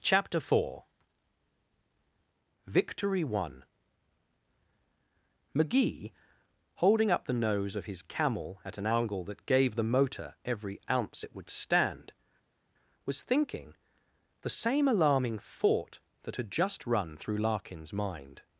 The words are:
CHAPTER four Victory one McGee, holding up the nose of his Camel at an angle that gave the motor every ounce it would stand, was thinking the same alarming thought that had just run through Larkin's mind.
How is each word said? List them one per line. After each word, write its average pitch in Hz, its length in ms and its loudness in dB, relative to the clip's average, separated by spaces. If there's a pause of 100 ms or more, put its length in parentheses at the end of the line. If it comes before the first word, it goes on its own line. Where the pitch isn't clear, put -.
CHAPTER 190 360 2
four 85 480 0 (1800)
Victory 190 560 0
one 90 440 -4 (1900)
McGee, 147 580 2 (640)
holding 214 360 4
up - 160 -2
the 131 80 -2
nose 104 420 0
of 98 100 -4
his 98 180 -8
Camel 98 600 -2
at 95 140 -10
an 98 80 -6
angle 110 380 0
that 98 240 -10
gave 131 280 4
the 110 80 0
motor 117 520 0 (100)
every 104 420 -4
ounce 120 380 -2
it - 100 -12
would 95 160 -12
stand, - 640 -2 (920)
was - 180 -4
thinking 87 520 -2 (680)
the 131 60 -4
same 277 380 0
alarming 139 520 4
thought - 600 0 (240)
that - 140 -6
had 110 120 -4
just 180 380 -2
run 90 300 0
through 104 220 -2
Larkin's 104 540 -2
mind. 82 500 -6 (180)